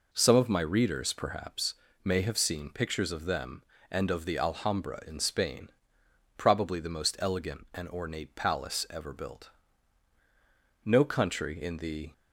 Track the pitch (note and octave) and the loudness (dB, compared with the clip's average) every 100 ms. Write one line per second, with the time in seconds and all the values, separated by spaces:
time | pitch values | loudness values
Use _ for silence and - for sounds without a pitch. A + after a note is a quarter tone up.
0 | _ - - A#2+ A#2+ F#2 D#2+ G2+ A#2+ C#2 | _ 4 8 8 6 2 2 2 2 0
1 | - - D2+ - - - - - _ _ | -4 -4 -6 -6 -10 -4 -6 -6 _ _
2 | F#2+ F#2 F#2 F2 - D#2+ C#2+ - A#2+ - | 0 2 2 0 0 -2 -6 -4 -2 0
3 | F#2 E2 E2+ E2+ B1+ - _ _ - F#2 | -2 -2 -2 -2 -4 -12 _ _ -6 0
4 | F#2+ F2 E2+ D2+ D#2+ D#2+ G#2 G2+ C2 A#1+ | 0 0 -2 0 0 0 -2 -2 -4 -10
5 | - D#2 - - E2+ A1+ - _ _ _ | -10 -4 -2 0 -2 -4 -16 _ _ _
6 | _ _ _ - A#2 G#2 F2+ F2 E2 D#2+ | _ _ _ 2 4 4 2 -2 -4 -2
7 | D#2 - G2 F#2 F#2 F2+ - - E2+ F2 | -2 0 -2 -2 -4 -10 -12 -12 -8 -6
8 | E2+ D#2+ C#2+ - G2 D2+ - - - E2 | -6 -8 -10 -2 0 0 -2 -6 -6 -8
9 | D#2 C2+ C2+ - - _ _ _ _ _ | -10 -10 -10 -10 -20 _ _ _ _ _
10 | _ _ _ _ _ _ _ _ G#2+ A#2+ | _ _ _ _ _ _ _ _ 4 6
11 | C#3+ - F#2+ - C#2+ E2+ F2 E2+ E2 D#2 | 6 2 0 0 -6 -4 -6 -4 -4 -6
12 | D#2 _ _ | -8 _ _